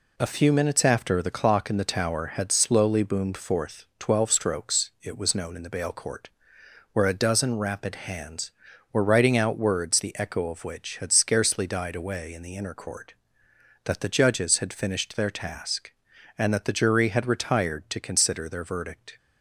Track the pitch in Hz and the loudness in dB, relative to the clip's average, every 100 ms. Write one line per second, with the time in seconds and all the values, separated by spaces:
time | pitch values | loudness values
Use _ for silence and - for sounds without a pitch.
0 | _ _ 123 - 147 147 147 143 139 117 | _ _ -2 4 4 6 4 4 4 4
1 | - 90 87 - 113 104 - 101 95 - | 2 0 0 0 2 2 0 -2 -2 -2
2 | 85 80 82 - 95 - - 117 107 107 | -2 -2 -6 -6 -2 0 4 4 6 4
3 | 104 101 95 95 - 90 76 - - _ | 2 0 -2 -4 -2 -2 -2 -10 -20 _
4 | - 107 110 - 92 78 - - - _ | 0 2 2 0 0 -4 -2 -2 -2 _
5 | 90 - 98 101 85 87 85 90 85 - | -14 -2 -2 0 -4 -10 -8 -6 -6 -6
6 | - - - _ _ - - - _ 113 | -10 -12 -14 _ _ -20 -20 -20 _ 0
7 | 98 95 113 110 131 113 101 101 98 - | 0 2 2 2 0 -2 -4 -4 -8 -10
8 | - 90 76 82 - _ - - _ 110 | -10 -10 -10 -12 -12 _ -20 -20 _ 0
9 | 101 113 123 120 110 107 107 92 82 - | 4 6 6 4 0 0 0 0 0 -2
10 | 101 - 104 - 85 82 87 85 - - | -2 -6 -4 -2 -4 -6 -10 -10 -12 -10
11 | 92 - - 113 104 - 92 95 87 87 | 2 2 4 2 4 0 -2 -4 -4 -6
12 | 90 95 80 82 87 95 98 80 - - | -6 -8 -8 -12 -10 -8 -8 -8 -12 -12
13 | - - _ _ _ _ _ _ - - | -16 -20 _ _ _ _ _ _ -4 -4
14 | 98 - 131 - 85 - 95 - 101 92 | -2 4 4 4 0 0 0 -4 -4 -4
15 | - - 104 - 87 78 - - - _ | -6 -4 -4 -4 -10 -10 -6 -8 -8 _
16 | _ - - - 107 104 - 104 117 110 | _ -20 -20 -2 0 2 0 2 4 4
17 | 113 117 123 117 - 120 87 78 - - | 2 0 0 -2 2 0 2 -4 -8 -10
18 | - 92 - 87 80 87 82 90 82 - | -2 0 0 -2 -6 -8 -6 -6 -6 -12
19 | - - _ _ | -20 -20 _ _